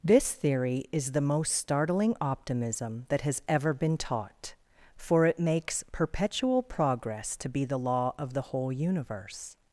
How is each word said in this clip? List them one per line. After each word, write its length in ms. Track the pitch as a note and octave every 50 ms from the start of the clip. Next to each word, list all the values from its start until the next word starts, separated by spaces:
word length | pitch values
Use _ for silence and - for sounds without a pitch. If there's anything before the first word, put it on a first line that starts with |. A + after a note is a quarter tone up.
| -
This 280 | E3 G#3+ C#4 - -
theory 540 | - - - D3 C3+ C3 B2+ B2+ B2+ C3 - -
is 200 | - D#3 C3 C3+
the 100 | C3 D3
most 320 | C#3+ C#3+ D3 D#3 D#3+ - -
startling 600 | - - - D3 C#3+ D#3 E3 F3 F#3+ G#3+ A3+ A#3 -
optimism 840 | D3+ C#3 C3+ - - - B2+ A#2+ A#2+ A#2 A2+ - B2 A2+ A2 A#2 B2 _
that 120 | C#3+ C#3
has 220 | - D3 C3+ - -
ever 240 | - D#3 D3 C3+ D#3+
been 260 | D3 B2+ E3 D#3+ D#3+
taught, 580 | D#3 - - B2+ A2+ G2+ F#2+ - _ - - - _ _ _ _ - - - -
for 320 | - - - E3+ E3 D#3+
it 120 | E3 D#3+ -
makes 440 | E3+ E3 D#3+ E3 - - - - - -
perpetual 720 | - - E3 - - - G3 G#3 - - - B3+ B3+ B3+
progress 720 | B3 - - - D#3 C3+ B2+ A#2 - A2+ A2 G#2+ G#2 - -
to 140 | - - C3+
be 160 | B2 C#3 C#3
the 140 | B2+ C#3 C3
law 360 | B2 B2+ B2+ B2 B2 B2+ -
of 160 | - D3 C3
the 200 | B2+ C3+ B2+ -
whole 180 | - C3 C3 C3
universe. 880 | C3 C3 D#3 F3 F#3+ E3+ B2 - A2 G2 - - - - - - - _ _ _